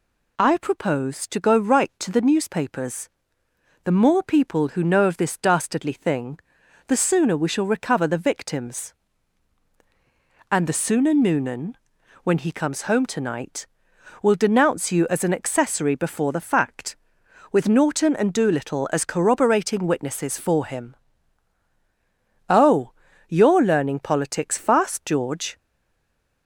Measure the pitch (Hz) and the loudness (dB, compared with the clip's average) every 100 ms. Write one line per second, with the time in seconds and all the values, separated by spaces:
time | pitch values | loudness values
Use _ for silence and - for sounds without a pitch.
0 | _ _ _ - 240 349 - 381 208 143 | _ _ _ 0 2 2 -2 -4 0 -2
1 | 135 139 - 202 214 226 202 269 - _ | -2 -8 -8 -2 2 2 4 2 2 _
2 | - 240 247 311 - 175 139 - 127 - | -4 0 2 0 0 -6 -6 -6 -8 -10
3 | - _ _ _ _ _ _ _ - 180 | -16 _ _ _ _ _ _ _ 0 4
4 | 247 359 - 311 269 160 147 - 170 190 | 4 4 2 0 2 -2 -2 -2 2 2
5 | 196 170 170 - 196 175 - 156 151 - | 2 0 -6 -2 0 0 0 -6 -6 -4
6 | 170 131 123 147 _ _ _ _ - 262 | -4 -4 -6 -14 _ _ _ _ -4 -2
7 | - 370 285 156 165 - 196 214 - 240 | 2 2 2 2 0 -2 -2 -4 0 0
8 | 165 170 277 - - 143 120 - - _ | 2 0 -2 -4 -6 -8 -8 -12 -14 _
9 | _ _ _ _ _ _ _ _ _ _ | _ _ _ _ _ _ _ _ _ _
10 | _ _ _ _ _ 190 165 160 - 226 | _ _ _ _ _ -2 0 -2 0 0
11 | 285 302 220 151 131 123 170 - _ _ | 2 4 4 2 -2 -6 -8 -12 _ _
12 | _ _ - 165 160 - 151 139 - 233 | _ _ -2 -2 -2 -6 -6 -6 -2 -2
13 | 262 - 127 117 127 - - _ _ _ | -2 -6 -8 -8 -10 -14 -16 _ _ _
14 | - - 208 202 214 226 294 165 - 175 | -20 -2 0 2 4 4 2 0 -2 0
15 | 165 180 180 190 - - 302 - 147 139 | 0 0 0 -2 -2 -2 -2 -2 -2 -2
16 | 170 - 143 160 - 254 - - - - | -4 -2 -4 -4 -2 -2 -2 -6 -16 -16
17 | _ _ _ - - 202 196 233 302 - | _ _ _ -20 -2 0 4 4 2 2
18 | 311 277 202 202 220 151 - 139 135 165 | 0 0 -2 0 0 0 -4 -6 -2 -4
19 | - 180 185 240 247 214 - 214 175 - | -4 0 0 2 2 2 -2 -4 -2 -2
20 | 139 - 143 - - 160 131 127 120 - | -4 -8 -8 -6 -2 -2 -2 -10 -12 -20
21 | _ _ _ _ _ _ _ _ _ _ | _ _ _ _ _ _ _ _ _ _
22 | _ _ _ _ - 185 294 165 123 _ | _ _ _ _ 2 4 6 4 -2 _
23 | _ _ _ 165 240 370 220 151 139 139 | _ _ _ 4 6 6 4 2 0 -4
24 | - 147 139 - - - - 269 392 - | -2 -2 0 -6 -6 -4 2 2 2 -6
25 | - 147 123 165 - - _ _ _ _ | -4 -4 -2 -8 -10 -12 _ _ _ _
26 | _ _ _ _ | _ _ _ _